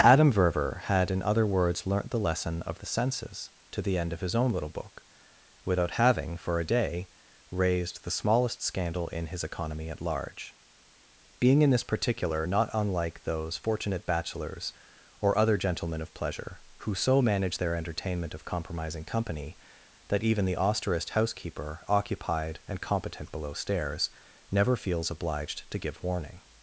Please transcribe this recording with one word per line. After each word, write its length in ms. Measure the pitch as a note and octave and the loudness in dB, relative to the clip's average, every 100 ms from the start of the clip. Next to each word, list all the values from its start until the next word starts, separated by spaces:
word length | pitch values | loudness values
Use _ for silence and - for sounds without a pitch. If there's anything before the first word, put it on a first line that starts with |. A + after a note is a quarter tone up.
Adam 300 | A2 C#3 D#3 | 10 10 8
Verver 500 | G#2 F2 D2+ C#2 F#2 | 8 4 4 -2 -4
had 260 | - G2 F#2 | 2 2 4
in 100 | F#2+ | 0
other 240 | G2+ G#2+ | 2 2
words 400 | G#2+ F#2+ F2 F2 | 2 4 2 0
learnt 240 | F#2+ G2 - | 0 0 0
the 100 | A#2 | 0
lesson 440 | F#2+ D#2+ - E2 | 0 0 -2 -4
of 160 | - F2 | -4 -8
the 80 | - | -6
senses, 640 | - B2+ - - - - - - | -2 -2 -2 -10 -12 -14 -18 -8
to 140 | - | -4
the 160 | F#2+ F2+ | 0 0
end 120 | E2+ | 0
of 100 | E2 | -2
his 120 | F2+ | -2
own 180 | A2+ B2+ | 0 0
little 180 | F#2 D#2 | 0 -4
book, 360 | - - - - - - - - - | -6 -10 -16 -20 -20 -20 -20 -20 -10
without 280 | - F2+ F2 | -2 2 2
having, 460 | - B2 F#2+ D2 E2+ | 4 4 4 -2 -6
for 220 | - E2+ | -2 -2
a 60 | |
day, 420 | E2 A#2+ E2+ E2+ F#2 - - - - | 0 0 0 -4 -8 -16 -20 -20 -8
raised 520 | F#2 F#2 F2+ F2+ - | 0 2 2 0 -6
the 80 | - | -8
smallest 520 | - G#2 A#2 B2 - | -2 2 2 2 -2
scandal 460 | - - F2 F2 E2+ | -6 -2 -2 -2 -4
in 180 | E2 D#2+ | -4 -4
his 160 | F2 | -6
economy 480 | D#2+ - D#2+ D#2 D#2+ | -6 -4 -4 -4 -6
at 100 | D2+ | -6
large; 540 | E2+ D2 - - - - _ _ - - - _ - - | -4 -2 -6 -10 -16 -18 _ _ -20 -20 -20 _ -20 0
being 220 | B2 C#3+ | 4 6
in 80 | D3 | 6
this 140 | B2 | 4
particular 640 | - A2 - A#2 E2 D#2 | 0 -2 -2 0 -2 0
not 240 | E2 G2 A2 | 0 2 2
unlike 520 | A2 G#2 F2+ E2+ - | 0 0 0 -2 -4
those 320 | - D#2+ D#2+ - | -4 -4 -4 -4
fortunate 480 | - G#2+ G#2 F#2 | -2 -2 -2 -4
bachelors, 680 | - E2+ - E2 D#2 E2 - - - - - - | 0 -2 -2 -6 -6 -6 -10 -12 -20 -20 -20 0
or 180 | G2+ G2+ | 2 4
other 200 | A2 G2+ | 4 4
gentlemen 440 | F#2+ E2+ E2+ D#2+ | 2 0 -2 -4
of 120 | D#2 | -6
pleasure, 480 | - D#2 - - - - - | -6 -6 -4 -10 -12 -18 -8
who 180 | - | -4
so 260 | G2 - C3+ | -2 2 4
manage 360 | B2 G2+ F#2+ - | 4 2 0 0
their 180 | F2 | -2
entertainment 580 | E2+ E2 D#2+ F#2+ F2 F2 | -2 -4 -6 -4 -2 -4
of 120 | D#2 | -8
compromising 580 | - F2+ E2+ E2+ D#2+ D#2+ | -6 -6 -4 -6 -4 -6
company 540 | D#2+ A2+ A2+ D#2 C#2+ - - - - - - | -4 -4 -2 -6 -8 -12 -20 -20 -20 -20 -2
that 160 | G2+ | 0
even 220 | A2 G#2+ | 2 2
the 100 | F#2+ | 2
austerest 540 | F2+ F#2+ G#2+ - E2+ - | 2 2 2 0 -2 0
housekeeper, 760 | A2 A2+ - E2+ D#2+ D2+ D#2 - | 0 0 -2 -10 -8 -8 -8 0
occupied 720 | G2+ - F#2+ - D#2+ D#2+ D#2+ - | 0 2 -4 -2 -2 -2 -6 -8
and 100 | F#2+ | -8
competent 540 | - G2 F2 - D#2 | -2 -2 -2 -10 -8
below 180 | D2 D2+ | -6 -6
stairs, 580 | C#2+ - G2 D2 D2 - - - - - | -6 -2 -2 -2 -4 -6 -8 -20 -20 -2
never 280 | G2 G#2 B2+ | 2 2 2
feels 340 | - E2+ E2 | 0 -2 -2
obliged 580 | D#2+ E2+ D2 D#2 - - | -4 -2 -2 -4 -10 -8
to 80 | G2+ | -6
give 240 | D#2 D2 | -6 -6
warning. 380 | F2+ F2+ D#2 E2+ - - | -4 -4 -4 -12 -20 -20